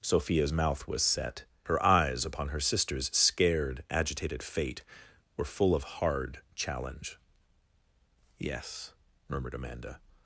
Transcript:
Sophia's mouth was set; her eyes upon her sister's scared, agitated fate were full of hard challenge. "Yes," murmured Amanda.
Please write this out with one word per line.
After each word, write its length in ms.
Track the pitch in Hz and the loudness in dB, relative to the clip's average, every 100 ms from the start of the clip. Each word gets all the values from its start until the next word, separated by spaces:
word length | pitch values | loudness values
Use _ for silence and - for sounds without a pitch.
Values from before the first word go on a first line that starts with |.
Sophia's 500 | - 85 - 82 73 | 4 2 4 2 2
mouth 360 | 80 80 69 - | 2 0 0 -4
was 160 | 65 | 0
set; 420 | - - 60 - - _ | 2 2 -2 -8 -18 _
her 180 | - 82 | -2 2
eyes 400 | 95 92 73 64 | 6 6 6 -2
upon 220 | 78 - 73 | -4 -4 -4
her 100 | 76 | -2
sister's 560 | - - - 65 67 | 0 0 0 -2 -2
scared, 680 | - - - 87 82 69 65 - | 2 2 4 4 4 0 -4 -2
agitated 500 | 80 78 - 78 67 | 0 0 -2 -4 -4
fate 420 | - - 69 - - - - - _ - | -4 -2 -2 -4 -16 -20 -20 -20 _ -6
were 80 | |
full 300 | - - 95 | -6 2 4
of 80 | 78 - - | 4 0 -2
hard 400 | 85 69 65 67 _ | 0 0 -4 -10 _
challenge. 640 | - - 65 65 67 - - _ _ _ _ _ _ _ _ _ _ _ _ | -6 -4 -4 -6 -8 -12 -14 _ _ _ _ _ _ _ _ _ _ _ _
"Yes," 540 | - 65 - - - _ _ _ _ | -6 -6 -8 -12 -14 _ _ _ _
murmured 240 | 69 60 | -4 -4
Amanda. 480 | 60 60 60 55 - - - | -6 -8 -8 -10 -12 -18 -20